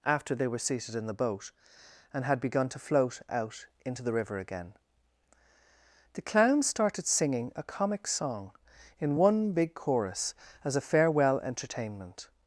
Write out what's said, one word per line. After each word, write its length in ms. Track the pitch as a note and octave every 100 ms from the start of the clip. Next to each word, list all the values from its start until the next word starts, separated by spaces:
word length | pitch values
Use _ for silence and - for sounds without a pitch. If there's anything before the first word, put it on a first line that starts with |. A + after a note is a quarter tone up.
After 300 | - D3 -
they 140 | C3 B2+
were 120 | A#2
seated 360 | - B2+ -
in 100 | A2+
the 80 | A2
boat 380 | G#2+ B2 G2 - _ - - - - _
and 140 | C#3+
had 160 | C3 C3+
begun 280 | C3 C3+ C3
to 100 | -
float 420 | - D3 B2+ - -
out 380 | A#2+ A2 - - _
into 180 | C3 B2
the 120 | A#2+
river 240 | A#2 G#2 G2+
again, 360 | F#2+ F#2 F2 - _ _ _ _ _ _ _ _ _ _ _ _ _
the 80 | -
Clowns 440 | - G#3+ A#3 D4 C#4
started 400 | - G#3 - -
singing 460 | - D3+ B2 B2
a 100 | -
comic 440 | - - G3+ G3+ -
song, 440 | - D3 A2 F#2+ - _ - - _
in 200 | D3 D3
one 360 | G3 G#3+ G#3+
big 220 | E3+ E3
chorus, 600 | - - B2+ G2 - - - - -
as 120 | D3 C3+
a 40 |
farewell 600 | - D#3 E3 D3 C3+ C3+
entertainment. 920 | B2+ A#2+ C3+ - A2 G2+ F2+ - - _